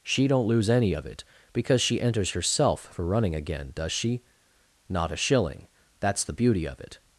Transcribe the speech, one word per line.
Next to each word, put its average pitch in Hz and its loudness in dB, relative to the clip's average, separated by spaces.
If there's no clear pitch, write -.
"She - 0
don't 131 4
lose 113 4
any 117 4
of 73 -4
it - -14
because 123 2
she - 0
enters 110 0
herself 90 0
for 87 -4
running 92 0
again, 73 -6
does 80 -6
she?" 120 -4
"Not 82 -2
a 76 -6
shilling. 90 0
That's 101 -2
the - -6
beauty 95 2
of 67 -10
it." - -18